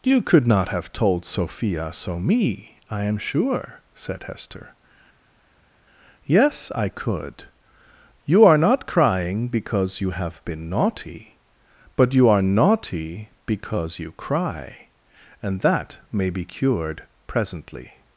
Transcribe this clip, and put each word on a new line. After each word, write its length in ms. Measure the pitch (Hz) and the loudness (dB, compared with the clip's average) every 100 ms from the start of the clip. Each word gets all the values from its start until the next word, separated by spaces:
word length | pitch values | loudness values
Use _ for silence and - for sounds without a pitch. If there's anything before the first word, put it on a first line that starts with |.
"You 200 | 262 269 | 4 2
could 240 | - 160 120 | 6 4 6
not 220 | 101 90 | 2 2
have 220 | 92 - | -4 -6
told 340 | - 107 90 | 0 0 0
Sophia 680 | - - 82 - 110 80 80 | -2 -4 -4 -2 -4 -2 -6
so 260 | - - 87 | -8 -6 -4
me, 600 | 98 247 170 98 104 _ _ | 0 0 0 -2 -12 _ _
I 140 | 104 | -4
am 160 | 104 104 | -2 -4
sure," 640 | - 139 254 170 - - _ | -2 -2 -2 -4 -6 -18 _
said 300 | - - 87 | -12 -10 -8
Hester. 520 | - - - - - _ _ _ _ _ _ _ _ _ _ _ _ _ _ _ | -10 -12 -14 -14 -18 _ _ _ _ _ _ _ _ _ _ _ _ _ _ _
"Yes, 480 | - 165 294 - - | 2 4 4 0 -6
I 120 | - 101 | -2 -4
could; 580 | - - 87 80 - - _ _ _ _ _ _ _ | -2 -4 -4 -6 -12 -20 _ _ _ _ _ _ _
you 180 | - 185 | 2 6
are 160 | 208 151 | 8 8
not 260 | 170 269 | 4 2
crying 640 | - - 131 92 87 101 120 | 0 2 4 2 -2 -4 -2
because 540 | 120 - 104 95 - | -4 0 -2 -2 -2
you 100 | 95 | -4
have 340 | 85 87 - | -2 -6 -6
been 240 | - 80 80 | -10 -8 -4
naughty, 720 | 98 196 - - 85 - _ _ _ _ _ - | 0 0 -2 -14 -14 -18 _ _ _ _ _ -8
but 180 | - 127 | 2 4
you 160 | 131 120 | 6 6
are 140 | 104 | 6
naughty 880 | 95 98 160 220 - 85 80 92 107 _ - | 4 4 4 2 -2 -8 -8 -10 -14 _ -6
because 500 | 104 - 107 82 - | -6 -4 -4 -4 -8
you 140 | 80 | -12
cry; 800 | - - 151 175 82 65 - - _ _ _ - - | -12 -4 -2 -2 -6 -12 -18 -20 _ _ _ -20 -8
and 200 | 107 95 | -4 0
that 360 | 151 160 78 - _ | 0 0 -4 -16 _
may 180 | 107 95 | -2 -2
be 160 | 90 | -2
cured 640 | 87 - 135 101 80 80 - _ | -8 -2 0 0 -4 -8 -14 _
presently." 800 | - 120 104 85 - 65 62 _ _ | -6 -4 -4 -8 -12 -16 -16 _ _